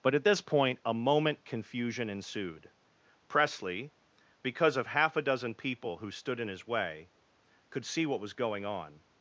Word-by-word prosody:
But 130 +2 +5
at 145 - +4
this 205 -2 +7
point 140 -8 +3
a 115 - +2
moment 145 +6 +3
confusion 120 -1 -4
ensued. 95 -4 -7 0.6
Presley, 145 -5 +2 0.5
because 150 +5 +4
of - - 0
half 155 +2 +4
a - - +5
dozen 125 -5 0
people 125 -10 -4
who 105 -2 -9
stood 125 +4 -5
in 115 - -2
his 95 -3 -9
way, 80 +3 -2 0.6
could - - -6
see 165 - +1
what 140 - -1
was 105 -1 -8
going 105 -3 -2
on. 80 -7 -7
120 Hz, 170 wpm, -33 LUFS, 100-145 Hz, 0.6 s, this